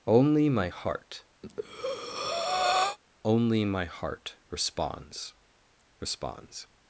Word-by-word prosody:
Only 150 +6 +7
my 115 -10 +2
heart, 85 - -7 2.0
only 110 0 +4
my 95 -3 0
heart 85 - -8
responds - - -3 0.7
responds. - - -6
110 Hz, 70 wpm, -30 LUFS, 100-125 Hz, 2.0 s, Only